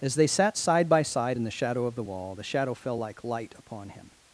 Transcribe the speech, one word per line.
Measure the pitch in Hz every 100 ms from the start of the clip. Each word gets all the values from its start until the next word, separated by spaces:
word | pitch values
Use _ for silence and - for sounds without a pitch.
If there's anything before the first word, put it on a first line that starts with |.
As | 135
they | 135
sat | 151 - 202 -
side | - 170 170
by | 160
side | 147 131 123
in | 123
the | 113
shadow | - 123 123
of | 120
the | 117
wall, | 104 92 92
the | 95
shadow | 104 143 135
fell | 120 131 113
like | 110 -
light | 117 117 113 -
upon | - 110 101
him. | - - _ _